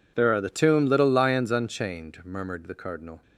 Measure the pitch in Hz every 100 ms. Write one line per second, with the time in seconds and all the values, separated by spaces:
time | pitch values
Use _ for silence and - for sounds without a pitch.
0 | _ - 120 107 98 - 156 156 139 139
1 | 143 127 131 131 117 120 117 - 107 85
2 | 80 - 87 98 92 87 87 92 95 82
3 | 82 80 _